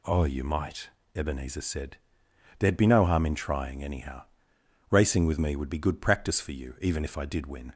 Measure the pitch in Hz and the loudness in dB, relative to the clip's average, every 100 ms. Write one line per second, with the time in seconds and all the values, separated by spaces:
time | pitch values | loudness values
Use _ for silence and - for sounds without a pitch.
0 | - 87 78 65 67 76 71 - - _ | 0 2 2 0 -2 -2 -4 -12 -18 _
1 | _ - 76 69 65 73 - 76 69 - | _ -6 -4 -4 -8 -10 -8 -8 -10 -14
2 | _ _ _ _ _ - 98 90 107 117 | _ _ _ _ _ 0 0 4 6 6
3 | 87 82 78 76 - 71 65 67 71 69 | 6 4 2 -2 -4 -4 -4 -8 -8 -10
4 | - 67 - _ _ _ _ _ _ 101 | -10 -14 -18 _ _ _ _ _ _ 4
5 | 104 92 82 76 78 71 71 82 90 82 | 6 4 2 2 0 -2 -4 -2 -2 0
6 | - 101 - - - 67 64 - 92 78 | 0 0 0 -6 -6 -12 -12 -4 -2 -2
7 | 76 - 71 82 69 67 64 | -4 -6 -6 -6 -6 -12 -14